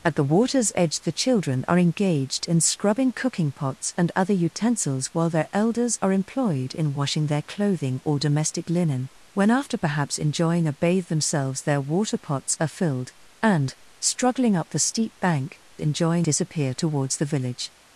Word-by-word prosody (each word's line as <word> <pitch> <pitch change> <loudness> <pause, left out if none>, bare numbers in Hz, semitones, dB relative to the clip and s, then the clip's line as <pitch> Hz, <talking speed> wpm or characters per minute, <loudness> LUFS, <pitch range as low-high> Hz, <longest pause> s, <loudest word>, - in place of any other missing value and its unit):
At 170 -4 +1
the 155 - +2
water's 230 - +3
edge 170 -4 +1
the 170 - -2
children 160 - +1
are 175 - +4
engaged 170 -5 +1
in 170 -1 +3
scrubbing 215 +10 +3
cooking 200 - -2
pots 135 -1 -5
and 175 -4 +1
other 190 +3 +2
utensils, 170 - 0
while 165 0 +1
their 160 -2 0
elders 230 +3 +1
are 195 - +2
employed 190 - -1
in 155 -4 -2
washing 145 +2 0
their 150 0 -1
clothing 155 -12 -2
or 150 -2 0
domestic 155 +3 0
linen, 145 -7 -1 0.2
when, 200 +2 +4
after 255 -1 +1
perhaps 150 -7 -1
enjoying 165 +3 +1
a 150 - -1
bathe 170 +6 +1
themselves, 145 -5 -1
their 145 -2 0
water 195 - -1
pots 140 -10 -2
are 165 - +1
filled, 140 -8 -3 0.3
and, 160 -12 +3 0.2
struggling 250 -4 +2
up 160 -2 -2
the 155 - -3
steep 225 +9 +1
bank, 160 -7 -1 0.2
enjoying 165 +3 +1
disappear 150 -3 0
towards 140 -3 -1
the 160 - -1
village. 130 -4 -4
165 Hz, 165 wpm, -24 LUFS, 145-195 Hz, 0.3 s, are